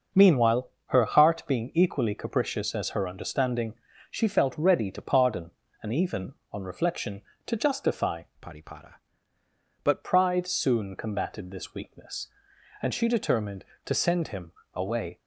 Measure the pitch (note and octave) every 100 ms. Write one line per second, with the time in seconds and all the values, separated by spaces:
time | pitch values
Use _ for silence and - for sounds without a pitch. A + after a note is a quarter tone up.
0 | _ F#3 G3+ C3+ A#2 A#2 B2+ _ _ C3
1 | A2 - D#3 D#3+ - B2+ A2+ D#3+ F#3 -
2 | A2+ G2+ A2+ C3 A2+ - G2 G#2+ F#2+ G#2+
3 | F#2 F#2 G2+ - B2+ A#2+ A2+ - _ -
4 | - - A3 - C3+ - E3 D#3+ G2+ -
5 | - C3 B2+ G#2 E2 _ _ _ G#2+ B2+
6 | F#3 G2 F#2 - _ G#2+ F#2 - E3+ -
7 | A#2 G2+ _ _ - A3 - C4 D#3 -
8 | G2 E2+ - _ - D2+ - D2+ D2+ -
9 | _ _ _ _ _ _ _ _ - C#3
10 | - F#3 F#3 F3+ F3 - C3+ A#2 G2 F#2+
11 | A2 G2+ F2+ - F2+ F#2+ - G2+ D#2+ -
12 | - - - _ _ _ _ - B2+ -
13 | A#3 A#3 - A#2 G#2 G2 - _ - -
14 | - F3 E3 G2 F2 _ _ - F#2+ A#2
15 | F2 F2